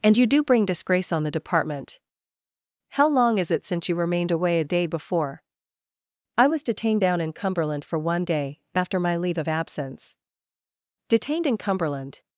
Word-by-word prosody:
And 215 +1 +7
you 250 - +7
do 285 +5 +4
bring 250 -7 +4
disgrace 185 0 0
on 160 -2 0
the 150 - -2
department. 160 - -2 0.9
How 285 +1 +4
long 245 -7 +3
is 180 -4 0
it - - 0
since 175 -3 -1
you 175 - 0
remained 175 +1 0
away 170 0 +2
a - - +1
day 175 +3 0
before?" 160 -3 -3 0.9
"I 245 - +8
was 305 0 -1
detained 220 -3 0
down 180 -3 +2
in 160 -1 -4
Cumberland 160 -6 -2
for 160 - -4
one 170 +3 -1
day, 150 -4 -3
after 185 +1 0
my 175 -1 0
leave 175 0 -2
of 160 0 -2
absence." 155 -4 -4 0.9
"Detained 295 +8 +2
in 245 -5 +2
Cumberland! 155 -10 -3
175 Hz, 175 wpm, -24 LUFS, 160-215 Hz, 0.9 s, I